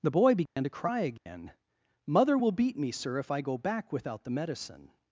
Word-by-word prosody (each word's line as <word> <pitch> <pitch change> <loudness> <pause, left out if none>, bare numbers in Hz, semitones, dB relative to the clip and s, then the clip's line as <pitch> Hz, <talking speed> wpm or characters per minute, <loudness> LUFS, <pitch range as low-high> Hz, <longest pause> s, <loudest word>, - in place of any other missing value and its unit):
The 155 - +2
boy 255 - +7
began 150 - -2
to 140 - -2
cry 235 - -2
again. 90 - -7 0.5
"Mother 260 - +5
will 235 -4 +3
beat 240 +6 +1
me, 140 -5 -2
sir, 135 +3 -4
if 140 +1 -4
I 140 0 -1
go 135 -2 -3
back 205 - -4
without 125 -6 -6
the 125 - -10
medicine." 125 - -6
145 Hz, 210 wpm, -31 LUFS, -, 0.5 s, boy